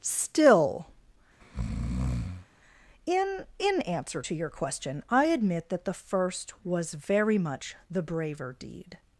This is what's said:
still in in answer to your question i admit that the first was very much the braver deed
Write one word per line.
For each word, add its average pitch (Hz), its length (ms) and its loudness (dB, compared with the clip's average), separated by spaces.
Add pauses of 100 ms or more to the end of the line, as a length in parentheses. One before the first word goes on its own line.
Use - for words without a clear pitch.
still - 840 4 (2250)
in 381 400 0 (140)
in 381 240 2
answer 160 400 -4
to 143 140 -4
your 156 160 -4
question 143 600 -6
i 262 160 4
admit 214 440 0
that 180 140 -4
the 185 100 -2
first - 600 -4 (100)
was 170 300 -4
very 208 460 2
much 147 360 -4 (140)
the 170 140 -2
braver 151 540 -6
deed - 420 -16 (200)